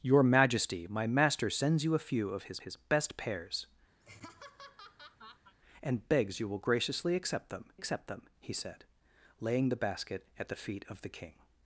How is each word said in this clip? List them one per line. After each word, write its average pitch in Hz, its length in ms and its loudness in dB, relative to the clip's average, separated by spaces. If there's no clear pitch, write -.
"Your 135 200 8
Majesty, 123 640 4
my 107 180 -2
master 127 460 4
sends 147 320 2
you 160 100 0
a 156 60 2
few 110 300 -2
of 95 140 -6
his - 160 -10
his - 160 -12
best - 420 -2
pears, 95 500 -6
and 127 240 -2
begs 110 320 2
you 110 80 -4
will 98 120 -6
graciously 131 580 0
accept - 320 -6
them 95 280 -12
accept - 300 -6
them," - 200 -12
he - 140 -10
said, - 320 -10
laying 123 280 2
the 123 80 0
basket 95 520 -4
at - 80 -6
the 104 100 -6
feet 98 320 -8
of 101 120 -14
the 98 80 -10
king. - 260 -14